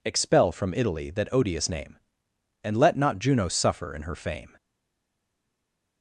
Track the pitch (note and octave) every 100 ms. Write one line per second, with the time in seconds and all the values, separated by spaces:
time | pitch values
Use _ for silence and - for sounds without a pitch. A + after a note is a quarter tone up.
0 | A2+ - - D#3 F#2+ - F#2+ F#2 A#2 D#2
1 | D2 F2+ G2+ C3 A#2 D#2+ - D#2+ - -
2 | _ _ _ _ _ _ G#2+ G#2+ D#3 C3
3 | C#3+ F#2+ A#2+ C3 F2 - A#2 - - C#2+
4 | D#2+ D2+ F#2 D#2 - _ _ _ _ _
5 | _ _ _ _ _ _ _ _ _ _